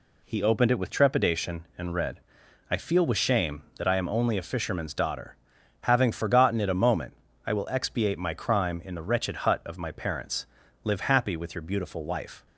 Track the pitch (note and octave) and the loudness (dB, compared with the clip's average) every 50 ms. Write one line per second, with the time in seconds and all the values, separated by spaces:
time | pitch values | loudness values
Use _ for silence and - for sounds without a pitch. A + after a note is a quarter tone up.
0 | _ _ _ _ _ - A#2+ G#2 F#2+ G#2+ A#2 - B2 A2+ B2+ G2 F#2 - - - | _ _ _ _ _ -6 -4 0 4 2 4 6 4 4 4 2 0 -6 2 4
1 | C#3+ C3 - C3 G2+ F2+ E2 - - - E2+ E2 E2 _ _ - F2+ F2 E2+ F2 | 4 4 4 2 2 2 2 0 -2 -6 -6 -8 -8 _ _ -6 -4 -2 0 0
2 | D#2+ C2+ - - _ _ _ - - - _ _ _ _ G2 F#2 - - E3+ F3+ | -2 -2 -6 -10 _ _ _ -20 -20 -20 _ _ _ _ -4 -4 -2 0 2 2
3 | F3 C3+ G#2+ - - - C3 A2+ F2 D2+ D2 D2 - - _ - E2 F#2 F#2 F#2+ | 4 2 0 0 2 2 2 2 2 0 -4 -8 -12 -18 _ -2 0 2 2 2
4 | F#2 D2+ F#2+ A#2 A#2+ A#2+ A2 F#2+ - - - A#2 - - G2 F2 E2 D2+ - - | 0 0 0 0 0 2 0 -2 -2 -2 -4 -4 -2 -2 -2 -4 -4 -6 -2 -2
5 | F2 D#2 D2+ B1+ - - - _ _ _ _ _ _ _ _ _ - - A#2+ A#2+ | -2 -2 -2 -6 -10 -16 -18 _ _ _ _ _ _ _ _ _ 2 2 4 4
6 | C3 A#2+ G#2 - A2+ G2+ A#2 B2 C3 A#2+ G#2 A2+ G#2 F#2+ F2+ F#2 A2+ B2 A2+ E2+ | 4 2 2 -2 0 4 6 6 6 6 4 0 0 0 2 2 4 4 2 2
7 | C2+ A1 - _ _ _ _ _ _ - A2 G#2 G2 - A#2+ C3 - - - A#2+ | -2 -6 -12 _ _ _ _ _ _ -4 -2 -2 -2 -2 -4 -4 -4 -2 -2 0
8 | G#2+ G2+ G2+ - F2+ E2+ D#2+ - - - A2+ G2+ F#2 F2+ E2+ E2+ E2+ F#2 F2+ E2+ | 0 0 0 0 -2 -4 -4 -4 -2 0 2 2 2 0 -2 -4 -6 -8 -8 -8
9 | E2 F#2 A#2+ A2+ - - F2 - - A2+ F#2+ - - - E2+ F2+ E2+ D#2+ - - | -2 -2 -2 -2 -2 -4 -6 -2 0 0 0 0 -4 -12 -8 -8 -8 -8 -8 -6
10 | - G#2 E2 C#2 - - - - - _ _ - - _ _ _ _ G#2+ G#2 F#2+ | -4 -4 -4 -4 -6 -8 -10 -10 -10 _ _ -20 -20 _ _ _ _ -2 -2 0
11 | - - C#3 B2+ - G#2+ F2 D#2+ E2+ E2 - F2 D#2+ D#2+ F#2+ G2+ F2+ - - E2 | 2 2 2 2 2 0 -4 -4 -4 -6 -6 -8 -6 -4 -4 -4 -4 -4 -6 -8
12 | D2+ D#2+ F2 D#2+ C2 - - - _ _ _ | -4 -4 -4 -4 -6 -8 -14 -20 _ _ _